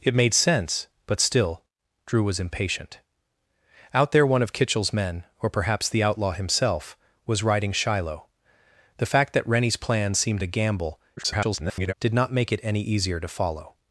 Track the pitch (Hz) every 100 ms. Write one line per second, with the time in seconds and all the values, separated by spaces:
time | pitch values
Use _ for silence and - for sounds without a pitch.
0 | 135 123 120 - - 147 85 - - _
1 | - 104 - 127 90 82 _ _ _ _
2 | - 113 101 92 87 - 95 - - -
3 | _ _ _ _ _ _ _ - - 127
4 | 143 151 139 127 117 - 131 110 98 107
5 | 95 85 - _ 107 - 95 107 - 113
6 | 104 107 98 90 95 - 127 80 - -
7 | _ _ - 107 107 104 101 98 - 104
8 | 82 78 - _ _ _ _ _ _ -
9 | 120 139 143 139 113 117 120 - - 110
10 | 101 98 - 104 92 110 110 98 82 -
11 | _ - - 107 107 98 85 - 92 -
12 | 117 117 127 127 117 107 110 104 104 107
13 | 92 85 82 - 90 78 - _ _